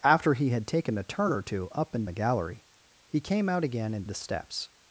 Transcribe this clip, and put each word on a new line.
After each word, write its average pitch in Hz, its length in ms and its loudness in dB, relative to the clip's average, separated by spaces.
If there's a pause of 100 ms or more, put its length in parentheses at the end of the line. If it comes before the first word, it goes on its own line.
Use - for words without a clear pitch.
After 151 300 6
he 131 160 2
had 117 160 0
taken 160 320 0
a 98 60 -2
turn 202 280 0
or 104 120 0
two 92 300 -4
up 156 200 -2
and 110 140 -2
the 90 60 -6
gallery 104 520 0 (440)
he 151 120 0
came 196 280 0
out 180 140 0
again 117 320 -2
and 101 140 -4
the 101 60 -6
steps. - 560 -6 (200)